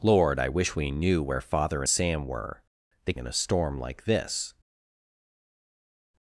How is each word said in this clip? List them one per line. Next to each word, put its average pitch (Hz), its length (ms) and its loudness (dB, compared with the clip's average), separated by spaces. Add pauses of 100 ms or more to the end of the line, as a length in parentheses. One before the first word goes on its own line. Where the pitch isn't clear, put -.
Lord, 87 360 6
I 64 100 0
wish 87 260 0
we 73 160 -2
knew 82 300 2
where 67 200 -2
Father 76 460 -2
Sam 82 380 0
were! 60 360 -8 (420)
They 92 140 -2
in 62 80 -8
a 58 60 -8
storm 78 460 -2
like 64 260 -10
this." - 500 -2 (1700)